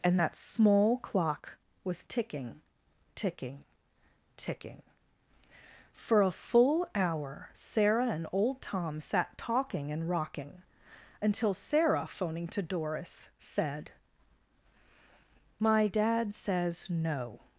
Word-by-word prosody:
And 180 0 +5
that 170 - +2
small 215 +1 +5
clock 165 - -2 0.3
was 180 -2 -4
ticking, 150 - -5 0.5
ticking, 135 +3 -5 0.7
ticking... - - -6 1.2
For 215 -3 +5
a 190 -2 +4
full 275 - +4
hour 160 -7 -2
Sarah 220 +3 +2
and 165 -7 -2
old 235 +8 +1
Tom 165 -5 -4
sat - - -1
talking 230 - -1
and 165 +2 -3
rocking, 155 0 -4 0.6
until 210 -1 +2
Sarah, 310 - +2
phoning 170 -2 -4
to 200 - -2
Doris, 165 -1 -5
said: - - -4 1.7
"My 220 -1 +5
Dad 220 +1 +1
says 175 -4 -1
no." 155 -9 -3
185 Hz, 100 wpm, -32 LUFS, 160-220 Hz, 1.7 s, And